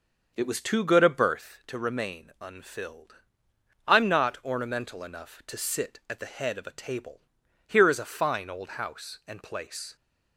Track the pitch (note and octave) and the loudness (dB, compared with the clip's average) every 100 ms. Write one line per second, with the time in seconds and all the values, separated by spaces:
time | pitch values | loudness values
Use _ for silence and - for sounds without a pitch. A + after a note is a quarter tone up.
0 | _ _ _ - B2 A#2 - A3 F#3 E3+ | _ _ _ -6 -4 -4 0 0 6 8
1 | E3+ B2+ G#2 D#2+ - - - B2 A#2 B2 | 8 6 2 2 -10 -20 -12 -6 -4 -4
2 | G#2 E2+ D#2+ - F#2+ F#2 - - F2+ D#2+ | -6 -8 -20 -16 -16 -14 -14 -10 -10 -12
3 | - - _ _ _ _ _ _ - G#3 | -20 -20 _ _ _ _ _ _ 4 4
4 | A3 E3 B2 - C3+ B2+ A#2+ A#2+ A#2 G2 | 6 2 2 -2 -6 -4 -2 -6 -6 -12
5 | F2 E2+ E2+ - - - - - B2 - | -12 -12 -16 -18 -14 -8 -4 -4 -4 -8
6 | - G#2+ G#2 - C3 G2+ - - - B2 | -14 -12 -12 -4 -4 -4 -10 -14 -8 -8
7 | - - _ _ _ _ _ A3 F3+ C3+ | -8 -20 _ _ _ _ _ 8 8 6
8 | A2 - D#3 A2+ F#2 F#2 F#2+ - G2+ - | -4 0 0 0 -4 -10 -10 -6 -8 -8
9 | - - - A2 - G2+ D#2+ - - - | -16 -16 -14 -16 -8 -8 -8 -12 -14 -18
10 | _ _ _ | _ _ _